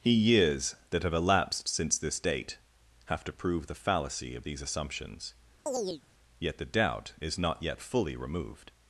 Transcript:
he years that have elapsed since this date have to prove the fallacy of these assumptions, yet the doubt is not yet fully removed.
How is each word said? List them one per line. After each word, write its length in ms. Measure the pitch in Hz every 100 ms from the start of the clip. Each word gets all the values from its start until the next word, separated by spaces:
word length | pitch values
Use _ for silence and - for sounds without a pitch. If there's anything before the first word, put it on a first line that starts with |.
he 60 | 123
years 640 | 117 110 113 82 69 - - _
that 120 | 87
have 100 | 87
elapsed 540 | 82 87 95 - - -
since 320 | - 80 -
this 220 | 76 -
date 400 | 90 67 - - _ _ _ _ -
have 180 | 82
to 80 | -
prove 340 | - 92 85 69
the 80 |
fallacy 600 | 76 - 90 69 - 64
of 100 | 60
these 180 | 76 71
assumptions, 760 | 69 82 71 - - - - - - _ 302 254 190 156 _ _ _ _
yet 180 | 82 -
the 60 |
doubt 480 | 67 107 101 53 - -
is 180 | 80 -
not 240 | 85 -
yet 180 | 82 64
fully 360 | - 123 82 62
removed. 560 | 64 85 58 - - _